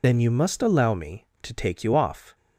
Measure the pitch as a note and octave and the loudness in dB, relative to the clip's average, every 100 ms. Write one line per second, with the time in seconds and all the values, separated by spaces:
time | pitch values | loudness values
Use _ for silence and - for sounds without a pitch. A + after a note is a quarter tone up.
0 | B2+ A#2+ A#2 A#2+ F3 - A#3 E3+ A#2 G2 | 2 2 2 2 -2 0 0 2 2 0
1 | D2+ F#2+ _ _ - A#2 G#2 E2+ G#2+ C#3 | -8 -14 _ _ -16 -4 -4 -2 0 2
2 | G2+ D2 - _ _ | 0 -4 -20 _ _